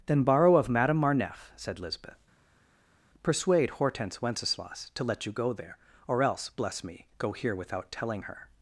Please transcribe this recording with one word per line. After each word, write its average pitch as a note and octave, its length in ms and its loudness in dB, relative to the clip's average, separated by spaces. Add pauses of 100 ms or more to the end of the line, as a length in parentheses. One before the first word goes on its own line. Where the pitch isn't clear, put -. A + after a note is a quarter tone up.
"Then C#3+ 160 4
borrow D3+ 320 8
of B2 140 4
Madame B2 280 4
Marneffe," C#3+ 580 0
said - 240 -8
Lisbeth. - 380 -12 (1040)
"Persuade E3 480 2
Hortense, A#2+ 500 -4
Wenceslas, - 720 -6
to - 80 -6
let A2+ 220 -4
you G#2 80 -6
go A#2+ 200 -2
there, E2+ 240 -12 (300)
or C3 160 0
else, A2+ 280 -2
bless - 340 -6
me! F2 240 -14 (120)
go G#2 140 -4
here A2 220 -4
without F#2 360 -8
telling A2 320 -6
her." - 260 -16 (120)